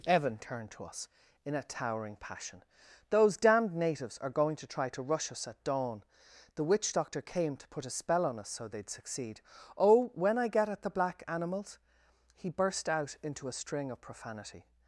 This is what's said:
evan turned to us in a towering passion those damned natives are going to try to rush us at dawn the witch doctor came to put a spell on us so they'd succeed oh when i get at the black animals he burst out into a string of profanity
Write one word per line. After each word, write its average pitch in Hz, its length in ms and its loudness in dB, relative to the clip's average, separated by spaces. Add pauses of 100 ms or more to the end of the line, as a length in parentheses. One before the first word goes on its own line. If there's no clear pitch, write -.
evan 147 320 4
turned 113 340 -10
to - 120 -14
us - 240 -12 (380)
in 143 80 -4
a 143 80 -2
towering 110 540 -4
passion - 480 -12 (480)
those 214 260 6
damned 220 360 6
natives 160 440 -2
are 139 120 -6
going 151 280 2
to 131 100 -14
try 131 220 -4
to - 120 -8
rush 147 300 -2
us - 160 -8
at - 160 -14
dawn 127 400 -2 (520)
the 156 80 -2
witch 185 300 2
doctor 151 280 -2
came 160 360 -2
to - 100 -20
put 143 180 -8
a 123 60 -8
spell 170 340 0
on 123 140 -2
us 101 100 -12
so - 180 -10
they'd 104 220 -10
succeed - 520 -10 (360)
oh 226 320 8
when 202 280 2
i 240 100 0
get 214 220 2
at 202 140 -8
the 202 60 -2
black 180 380 -2
animals 175 520 -6 (560)
he - 140 -8
burst 185 380 -2
out 156 340 -2
into 143 280 -6
a 120 40 -8
string 143 380 -6
of 117 80 -10
profanity 107 680 -14 (180)